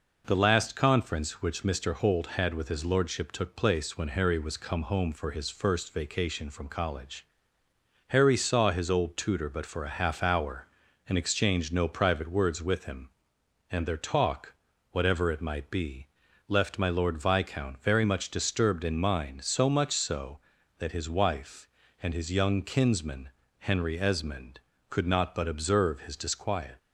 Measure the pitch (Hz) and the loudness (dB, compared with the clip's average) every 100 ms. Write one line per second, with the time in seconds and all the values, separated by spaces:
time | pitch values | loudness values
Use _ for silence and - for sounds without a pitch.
0 | _ _ - 95 104 110 - - 135 131 | _ _ 0 4 8 6 4 2 4 4
1 | - 80 78 - 85 - 98 87 90 80 | 2 -4 -4 -2 -4 0 -2 0 -2 0
2 | 107 90 80 - 90 80 76 80 87 92 | 2 2 -2 -2 -2 -2 -4 -4 0 0
3 | 90 - 82 - 90 - 117 90 - - | 0 -4 -8 -6 -8 0 2 2 -2 -6
4 | 78 92 92 82 76 - - 85 78 98 | -4 2 2 2 -2 -8 -4 -4 0 0
5 | 87 76 78 73 73 - 104 87 - - | 0 -2 -6 -6 -8 -2 0 0 -2 -6
6 | 73 - 87 - 76 - 76 - 80 67 | -4 -2 -2 -4 -10 -10 -10 -4 -4 -6
7 | 67 - _ _ _ _ _ _ _ _ | -12 -16 _ _ _ _ _ _ _ _
8 | _ 131 139 123 - 123 107 87 87 90 | _ 4 6 4 2 4 4 2 2 2
9 | 85 - - 90 76 73 76 82 73 - | 2 -2 -2 -2 -2 -6 -8 -8 -8 -2
10 | 87 - 92 87 73 65 - _ _ _ | -2 0 2 2 0 -8 -16 _ _ _
11 | - 92 - - 107 90 78 87 82 - | -2 -2 0 2 2 2 0 0 0 2
12 | 95 78 80 95 92 76 82 87 - 65 | 2 2 -2 0 0 0 -2 -2 -4 -12
13 | 65 _ _ _ _ _ _ 90 85 80 | -14 _ _ _ _ _ _ -4 -2 -4
14 | - 151 104 67 - _ _ _ _ 92 | -2 2 2 -2 -12 _ _ _ _ 0
15 | 87 87 87 76 78 73 - 95 78 65 | 2 2 0 0 -4 -6 -4 -4 -4 -8
16 | - _ _ _ _ 101 95 - 92 87 | -18 _ _ _ _ 2 2 0 0 2
17 | 87 78 95 95 90 - 67 69 - 110 | 0 0 2 2 2 -6 -8 -4 2 2
18 | 107 95 - 90 - - 110 87 85 80 | 2 0 -2 -4 -4 2 2 2 -2 0
19 | 98 90 71 67 - - 131 143 143 - | 0 0 -4 -8 -4 0 2 2 0 -2
20 | - 73 67 71 _ _ _ _ 82 85 | -2 -4 -6 -14 _ _ _ _ -6 -4
21 | 78 82 98 71 71 - - _ _ _ | -4 2 2 0 -10 -20 -20 _ _ _
22 | 87 80 82 95 98 98 90 135 127 98 | -4 -4 -2 2 2 2 0 2 4 2
23 | 78 67 67 _ _ _ - 95 82 82 | -2 -10 -14 _ _ _ 0 0 0 0
24 | 98 87 78 73 64 - _ _ _ - | 0 0 -4 -10 -14 -20 _ _ _ -2
25 | 87 92 90 - 82 76 78 104 90 71 | 2 2 2 -2 -4 -2 2 4 2 -2
26 | - - - - - 95 71 - _ | -10 -10 -8 -6 -4 -4 -6 -16 _